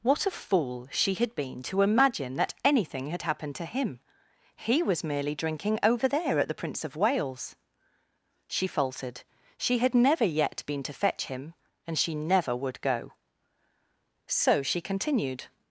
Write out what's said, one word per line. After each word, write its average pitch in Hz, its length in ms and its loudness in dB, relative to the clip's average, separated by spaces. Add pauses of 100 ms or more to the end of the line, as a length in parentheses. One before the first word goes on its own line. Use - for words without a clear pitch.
What 269 240 2
a 381 60 2
fool 123 580 0
she - 240 0
had 220 220 -2
been 131 280 -4
to 196 200 2
imagine 196 500 2
that 143 220 -2 (100)
anything 185 420 2
had 165 140 -4
happened 151 360 -4
to 175 80 -6
him! 170 340 -4 (560)
He 262 260 0
was 208 220 0
merely 147 320 -2
drinking 160 480 -2
over 240 240 4
there 277 320 0
at - 80 2
the 151 80 -4
'Prince 151 280 -6
of 143 120 -8
Wales'. 160 600 0 (920)
She - 200 -2
faltered. 131 540 -4 (380)
She - 180 0
had 247 160 2
never 254 320 6
yet 156 400 0
been 143 180 -4
to 143 100 -8
fetch - 320 -2
him, 139 280 -8 (320)
and 165 140 -2
she 160 160 -2
never 156 400 2
would 127 260 -4
go. 120 320 -2 (1120)
So 170 380 2
she 170 180 -2
continued 190 640 -2 (240)